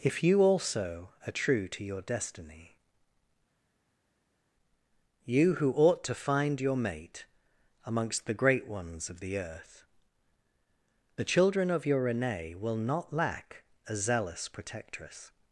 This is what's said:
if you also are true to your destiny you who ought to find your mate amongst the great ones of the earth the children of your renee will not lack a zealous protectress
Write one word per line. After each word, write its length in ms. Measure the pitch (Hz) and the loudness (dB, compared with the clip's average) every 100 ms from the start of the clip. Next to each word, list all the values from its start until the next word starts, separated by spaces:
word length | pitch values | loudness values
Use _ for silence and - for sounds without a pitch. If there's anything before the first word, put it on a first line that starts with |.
if 220 | 135 - | 0 2
you 180 | 165 202 | 4 6
also 680 | 190 190 - 113 92 85 92 _ - | 6 4 0 -4 -4 -6 -14 _ -8
are 40 | |
true 380 | - - 120 92 | -2 2 2 0
to 160 | - | -8
your 160 | 101 95 | -8 -8
destiny 760 | - 117 - - 78 78 82 _ _ _ _ _ _ _ _ _ _ _ _ _ _ _ _ _ _ _ _ _ _ _ _ _ | -6 -6 -6 -12 -16 -18 -20 _ _ _ _ _ _ _ _ _ _ _ _ _ _ _ _ _ _ _ _ _ _ _ _ _
you 300 | - 127 175 | 0 4 4
who 180 | 151 143 | 4 2
ought 300 | 131 160 175 | 6 6 6
to 100 | - | -4
find 480 | 120 - 139 147 139 | -4 0 2 2 0
your 160 | 135 131 | 0 0
mate 480 | 110 78 82 - - _ _ _ _ _ | -2 -4 -14 -18 -20 _ _ _ _ _
amongst 420 | - 113 113 - - | -4 -2 -2 -4 -4
the 80 | |
great 320 | 107 131 131 - | 2 4 2 -2
ones 420 | 101 85 82 - | -10 -8 -10 -12
of 100 | 90 | -10
the 200 | 95 98 | -4 -4
earth 460 | 85 80 - - _ _ _ _ _ _ _ _ _ _ _ _ _ - | -4 -10 -18 -20 _ _ _ _ _ _ _ _ _ _ _ _ _ -6
the 80 | |
children 460 | 117 175 190 196 180 | 0 4 4 4 0
of 160 | 170 143 | 0 2
your 160 | 139 | 2
renee 520 | 127 117 127 95 80 87 | 2 0 -2 -4 -8 -6
will 180 | 110 110 | -4 -2
not 380 | 113 160 - | -2 -2 -4
lack 500 | 151 147 95 - - _ _ - | -2 -2 -4 -14 -20 _ _ -8
a 80 | |
zealous 540 | 107 101 120 90 87 - | -4 0 0 -2 -8 -12
protectress 840 | - - 110 - - 78 - - _ _ | -12 -12 -14 -14 -16 -16 -18 -20 _ _